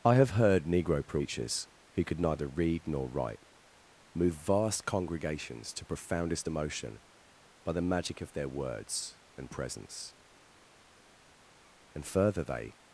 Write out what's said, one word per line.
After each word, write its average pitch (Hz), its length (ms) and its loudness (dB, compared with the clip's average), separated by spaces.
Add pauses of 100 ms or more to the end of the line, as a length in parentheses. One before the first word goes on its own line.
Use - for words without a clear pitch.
I 120 120 8
have 127 160 8
heard 98 340 6
negro 82 400 2
preachers - 600 -4 (260)
who 87 100 0
could 80 160 -2
neither 78 280 0
read 82 400 0
nor 69 200 -2
write, 62 340 -6 (760)
move 87 180 4
vast 101 500 0
congregations 78 920 -4
to - 120 -12
profoundest 82 640 -4
emotion 76 540 -6 (640)
by 82 80 0
the 85 80 0
magic 87 400 -2
of 85 100 -10
their 71 160 -4
words 65 720 -8 (180)
and 67 140 -12
presence. - 640 -10 (1800)
And 73 100 -8
further, 95 400 2
they 58 340 -8 (160)